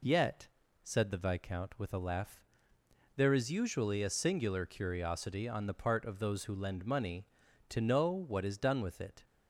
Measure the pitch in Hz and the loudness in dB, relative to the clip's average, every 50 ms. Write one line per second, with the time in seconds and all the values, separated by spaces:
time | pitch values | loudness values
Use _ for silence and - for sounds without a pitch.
0 | - 123 151 175 147 - - - - - _ _ _ _ _ _ _ - - 117 | 2 4 4 4 4 2 -2 -8 -20 -20 _ _ _ _ _ _ _ -2 2 2
1 | 110 101 98 87 87 95 90 90 - - 92 87 92 - - - 101 - - 95 | 2 2 0 -2 0 0 0 0 -2 -6 -4 -4 -4 -6 -6 -8 -6 -4 -4 -4
2 | 90 90 87 90 104 - - - _ _ _ _ _ _ _ _ _ _ _ _ | -2 -2 -2 -2 -2 -6 -10 -20 _ _ _ _ _ _ _ _ _ _ _ _
3 | _ _ _ 135 135 139 139 135 120 120 160 208 247 226 - 139 113 104 101 104 | _ _ _ 4 6 6 6 4 2 0 0 0 0 0 0 0 2 2 2 0
4 | 104 98 - - - 165 190 170 120 104 95 92 90 - - - 101 90 90 87 | 0 0 0 0 0 0 2 2 0 0 0 0 -2 -4 -4 -4 -2 -2 0 0
5 | 87 85 85 - - 101 92 98 110 120 113 107 104 101 101 - - 120 113 110 | 0 -2 -2 -2 -4 -6 -4 -4 -4 -2 -4 -2 -2 -2 -4 -2 2 2 2 2
6 | - 113 101 98 110 104 101 98 - - 101 95 98 98 95 90 90 113 135 143 | 0 -4 -6 -2 -2 -2 -2 -2 -4 -4 -4 -4 -2 -4 -4 -4 -2 -2 -2 0
7 | 113 90 85 90 98 _ _ _ - - _ _ _ _ - 123 113 113 123 143 | 0 -2 -4 -6 -10 _ _ _ -20 -20 _ _ _ _ -2 0 2 4 4 4
8 | 160 175 185 190 185 139 104 95 95 101 101 - - 135 135 135 104 92 - - | 4 2 0 -2 -4 -2 -2 0 0 0 -2 2 2 2 2 2 0 -2 -4 -6
9 | 90 92 - - - _ _ _ _ | -10 -10 -10 -18 -20 _ _ _ _